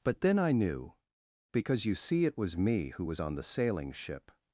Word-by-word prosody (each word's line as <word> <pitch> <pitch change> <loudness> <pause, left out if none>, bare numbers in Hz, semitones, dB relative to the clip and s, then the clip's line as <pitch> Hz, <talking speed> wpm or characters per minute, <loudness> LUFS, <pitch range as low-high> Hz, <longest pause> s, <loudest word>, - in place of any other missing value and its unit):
But 125 +6 -1
then 195 +2 +6
I 170 -6 +3
knew, 85 - 0 0.6
because 120 -1 +1
you 105 - +2
see 170 - +2
it 150 -4 -1
was 95 -6 -2
me 95 - +1
who 65 +8 -7
was 80 -2 -4
on 75 -1 -3
the 70 - -7
sailing 100 - -1
ship. - - -10
105 Hz, 210 wpm, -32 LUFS, 80-130 Hz, 0.6 s, then